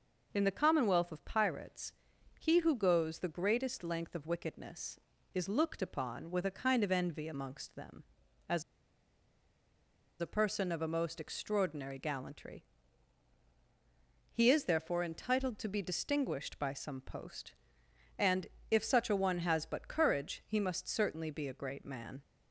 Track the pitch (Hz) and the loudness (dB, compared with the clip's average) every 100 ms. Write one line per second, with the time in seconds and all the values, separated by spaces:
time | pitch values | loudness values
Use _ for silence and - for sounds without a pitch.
0 | _ _ _ 202 196 196 302 320 226 180 | _ _ _ 2 2 4 4 4 6 4
1 | 175 151 - 220 202 143 - - - _ | 2 -6 -4 0 0 0 -10 -10 -12 _
2 | _ _ - - - 339 320 247 190 170 | _ _ -20 -4 4 6 6 4 6 6
3 | 160 160 170 156 190 240 254 - 170 165 | 4 -2 -6 0 2 2 0 -4 -2 -2
4 | 170 165 147 170 160 - - 165 - - | -2 -6 -2 -2 -2 -6 -12 -10 -10 -12
5 | _ _ _ 180 180 226 330 - - - | _ _ _ -4 0 2 0 0 -4 -2
6 | 127 120 165 180 185 - 247 254 196 180 | -4 -4 -2 -2 -2 -2 2 2 2 2
7 | 180 156 156 139 135 143 - - - - | 0 -2 -6 -4 -6 -8 -12 -12 -12 -14
8 | - _ _ _ - 170 - _ _ _ | -20 _ _ _ -2 -2 -2 _ _ _
9 | _ _ _ _ _ _ _ _ _ _ | _ _ _ _ _ _ _ _ _ _
10 | _ _ 165 214 214 - 185 165 160 165 | _ _ -2 2 2 2 0 0 0 0
11 | 165 - 156 - - 208 185 151 135 135 | 0 -4 -8 -8 0 2 2 0 -6 -4
12 | 151 139 143 143 - 165 _ _ _ _ | -2 -4 -6 -10 -12 -14 _ _ _ _
13 | _ _ _ _ _ _ _ _ _ _ | _ _ _ _ _ _ _ _ _ _
14 | _ _ _ - 233 294 - 160 - 175 | _ _ _ 4 6 6 4 0 0 -2
15 | 175 165 - 254 262 214 208 208 180 - | -2 -6 0 0 0 -4 -4 -4 -4 -6
16 | - 285 240 139 - - 139 143 - 135 | -2 0 0 -2 -6 -4 -4 -4 -6 -8
17 | - 143 175 - - - _ _ _ _ | -8 -10 -10 -12 -14 -20 _ _ _ _
18 | - - 202 185 170 - - 220 - 247 | -18 0 2 2 -2 -16 0 2 4 2
19 | - 196 190 175 170 160 - - - - | 4 2 2 0 2 0 0 -6 -4 2
20 | 302 147 151 - _ 208 190 170 - - | 4 2 -2 -10 _ 0 0 -4 -4 0
21 | 208 160 160 147 143 123 135 139 - 127 | 0 0 -6 -4 -6 -4 -6 -6 -8 -8
22 | 113 123 - _ _ | -8 -12 -14 _ _